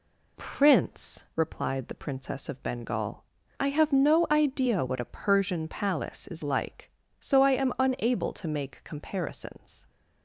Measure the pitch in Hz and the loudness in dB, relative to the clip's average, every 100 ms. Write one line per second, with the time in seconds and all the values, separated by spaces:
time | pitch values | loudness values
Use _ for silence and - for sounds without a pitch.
0 | _ _ _ - - - 294 233 120 - | _ _ _ -16 -14 4 8 8 4 -8
1 | - - - - 160 - 139 135 123 - | -10 -10 -8 -2 -2 -2 -2 -2 -6 -8
2 | - 131 - 117 - 131 123 123 117 110 | -6 -6 -6 -6 -6 -6 -6 -6 -4 -4
3 | 107 - _ _ _ _ 277 285 311 269 | -4 -8 _ _ _ _ -2 2 4 4
4 | 285 320 339 302 294 - 254 196 131 127 | 6 4 4 2 2 0 0 2 0 -2
5 | 123 - - 196 190 170 160 - 202 160 | -4 -4 2 2 2 -4 -4 -4 -2 -2
6 | 107 - - 165 143 131 - - - _ | -6 -8 -12 -8 -2 -2 -2 -12 -20 _
7 | _ _ - 269 269 269 262 - 262 254 | _ _ 2 4 4 2 0 2 0 2
8 | - 220 - - 160 151 139 - - 151 | 0 0 -2 -4 -4 -2 -4 -10 -12 -10
9 | - 190 165 - - - - - - _ | -6 -4 -4 -6 -10 -12 -14 -14 -14 _
10 | _ _ | _ _